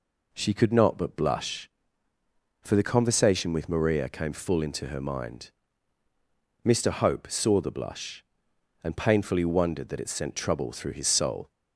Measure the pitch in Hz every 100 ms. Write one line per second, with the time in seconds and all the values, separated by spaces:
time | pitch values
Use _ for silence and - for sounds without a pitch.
0 | _ _ _ - - 104 110 113 107 -
1 | 87 - 76 62 - - - _ _ _
2 | _ _ _ _ _ _ - 101 - 123
3 | 117 - 110 95 90 80 - 82 80 78
4 | 65 - 78 71 - 85 76 71 65 71
5 | 69 67 58 58 - _ _ _ _ _
6 | _ _ _ _ _ _ 117 117 - -
7 | 104 67 - - 113 101 69 67 50 -
8 | - - _ _ _ _ _ _ 82 -
9 | 117 107 98 92 85 87 87 73 65 69
10 | - - 73 - - 76 62 - 73 69
11 | 71 - 71 50 - _ _